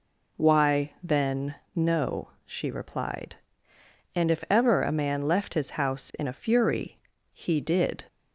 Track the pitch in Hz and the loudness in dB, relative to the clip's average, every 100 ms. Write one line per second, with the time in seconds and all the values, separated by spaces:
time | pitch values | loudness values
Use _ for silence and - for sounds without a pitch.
0 | _ _ _ - 156 156 147 143 143 - | _ _ _ 0 4 4 4 2 -2 -8
1 | 165 147 135 135 143 - _ - 165 165 | 0 0 2 -2 -4 -8 _ 0 2 2
2 | 131 98 - _ - - 139 120 - 135 | 0 -4 -8 _ -16 -6 -6 -6 -8 -6
3 | - - - - _ _ _ _ - _ | -6 -6 -10 -16 _ _ _ _ -20 _
4 | _ 180 165 160 - 226 254 160 139 156 | _ 0 2 0 2 2 4 2 2 0
5 | 143 143 143 185 - 160 135 - 139 135 | 0 -2 0 0 0 -4 -4 -2 -2 -2
6 | - - 139 127 - 240 202 123 - _ | -8 -4 -6 -4 0 2 2 -2 -6 _
7 | _ _ _ - - 156 - 180 143 - | _ _ _ -10 -2 -2 0 0 0 -2
8 | - _ _ | -16 _ _